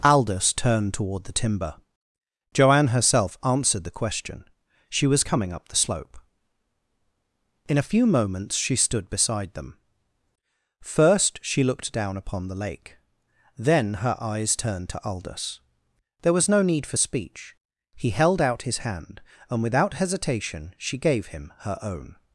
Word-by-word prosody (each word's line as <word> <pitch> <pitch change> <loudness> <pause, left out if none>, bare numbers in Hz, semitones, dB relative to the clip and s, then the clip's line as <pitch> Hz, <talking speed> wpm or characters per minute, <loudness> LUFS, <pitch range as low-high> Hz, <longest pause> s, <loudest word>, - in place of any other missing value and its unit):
Aldous 125 -10 +5
turned 110 -5 0
toward 95 -3 -6
the - - -14
timber. 105 -5 -2 0.8
Joanne 140 +2 +7
herself 120 -3 +3
answered 125 -7 +2
the - - -12
question. - - -6 0.4
She - - +1
was 140 0 +5
coming 95 -7 0
up 85 - -13
the - - -18
slope. - - 0 1.5
In 150 - +1
a 145 - 0
few 230 +3 +4
moments 105 - 0
she 130 - +1
stood 110 -5 +2
beside 105 -3 0
them. - - -14 1.0
First 175 +6 +4
she 140 - +1
looked 130 0 -3
down 100 -4 -4
upon 95 -1 -8
the 95 - -9
lake. 100 +1 -10 0.6
Then 140 -9 +2
her 125 0 -2
eyes 110 -1 0
turned 95 -6 -5
to - - -10
Aldous. 90 -4 -7 0.6
There 170 - +3
was 180 +1 +4
no 205 -1 +5
need 160 -7 0
for - - -6
speech. - - -2 0.4
He 125 - -2
held 165 +6 +3
out 125 -2 -1
his 120 - -1
hand, 100 - -9 0.3
and 120 -2 -2
without 130 - +1
hesitation 130 - -4
she 135 - -5
gave 130 -6 0
him 75 -3 -15
her - - -7
own. - - -10
115 Hz, 150 wpm, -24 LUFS, 100-145 Hz, 1.5 s, Joanne